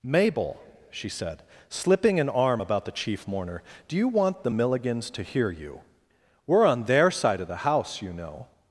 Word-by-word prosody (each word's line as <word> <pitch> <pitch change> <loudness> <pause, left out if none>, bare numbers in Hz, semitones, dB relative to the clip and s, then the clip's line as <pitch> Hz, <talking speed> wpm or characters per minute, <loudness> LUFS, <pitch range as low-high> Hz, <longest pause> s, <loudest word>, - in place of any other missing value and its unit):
"Mabel!" 195 - +1 0.3
she - - -8
said, - - -8 0.3
slipping 190 0 +3
an 145 -2 +1
arm 125 -2 +2
about 105 -3 -2
the - - -8
chief 105 -3 -5
mourner, 90 -3 -7 0.2
"do 165 - -5
you 235 +6 +2
want 190 -5 +1
the 125 - -1
Milligans 120 +1 -1
to - - -8
hear 120 -7 -1
you? 75 -4 -14 0.7
We're - - +6
on 120 -2 +3
their 145 +10 +6
side 95 - 0
of 90 - -7
the 90 - -8
house, 145 -3 -1
you 95 -3 -9
know." 80 -3 -13
125 Hz, 185 wpm, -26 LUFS, -, 0.7 s, We're